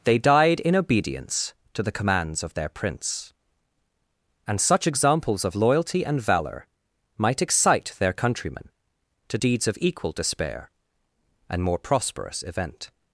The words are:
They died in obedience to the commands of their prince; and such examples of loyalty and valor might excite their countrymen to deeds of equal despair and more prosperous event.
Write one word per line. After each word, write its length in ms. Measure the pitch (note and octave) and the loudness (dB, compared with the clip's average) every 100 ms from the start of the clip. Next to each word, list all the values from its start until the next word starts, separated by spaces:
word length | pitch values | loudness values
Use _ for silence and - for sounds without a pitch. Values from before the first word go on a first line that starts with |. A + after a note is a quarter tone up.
They 140 | - A#2 | 2 4
died 420 | C#3+ D3 D#3+ E3+ | 6 6 6 2
in 160 | E3 | 2
obedience 760 | F#3+ E3+ A2 - C2 B1 - - _ _ | 0 4 2 2 -8 -6 -6 -6 _ _
to 100 | - | -6
the 80 | G#2 | -6
commands 520 | - G2+ F#2+ D#2+ D#2 | -2 -2 0 -2 -6
of 100 | E2 | -6
their 160 | - D2+ | -6 -8
prince; 640 | - G2+ C2+ - - - _ _ _ _ _ _ _ _ _ _ _ - | -4 -6 -6 -8 -8 -12 _ _ _ _ _ _ _ _ _ _ _ -6
and 120 | G2+ | -2
such 280 | - F#3 E3+ | 2 2 2
examples 580 | C#3 C#3+ D#3+ C#3 G2 | 2 2 2 0 -2
of 100 | G2 | -2
loyalty 480 | G2+ A2+ D3 E3+ F#3 | 2 4 4 0 -4
and 160 | - C#3+ | -2 -2
valor 480 | A2 F2+ D2 C2+ - _ _ _ _ - | 2 2 0 -12 -18 _ _ _ _ -2
might 240 | G#2+ C3+ | 0 0
excite 540 | F3+ - G3 C3 - - | 0 2 4 2 0 -2
their 140 | F#2 | -2
countrymen 560 | - A#2+ A#2+ D#2+ B1 - _ _ _ _ _ _ | 0 -2 -2 -6 -10 -16 _ _ _ _ _ _
to 100 | A#2 | -2
deeds 320 | B2+ A#2+ - | 0 0 -2
of 100 | - | 0
equal 300 | F3+ - E2 | -2 -2 -6
despair 600 | D2+ E2 - D#2 A1+ - _ _ _ _ _ _ _ _ | -4 -6 -4 -6 -6 -14 _ _ _ _ _ _ _ _
and 120 | F2+ | -2
more 160 | F2+ F2 | 0 -2
prosperous 680 | - C#3 - - G1+ - | 0 0 0 -8 -10 -10
event. 460 | - - F2 - - _ _ | -8 -6 -6 -8 -18 _ _